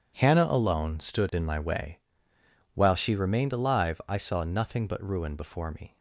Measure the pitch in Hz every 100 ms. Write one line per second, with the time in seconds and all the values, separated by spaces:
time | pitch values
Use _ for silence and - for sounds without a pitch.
0 | _ - 131 165 165 127 107 80 78 80
1 | - - 98 87 80 76 78 - 78 82
2 | _ _ _ _ _ _ _ - 98 92
3 | - 101 95 110 139 123 131 123 85 82
4 | - 98 - 90 82 95 110 120 110 -
5 | 98 95 80 73 76 - 80 76 - _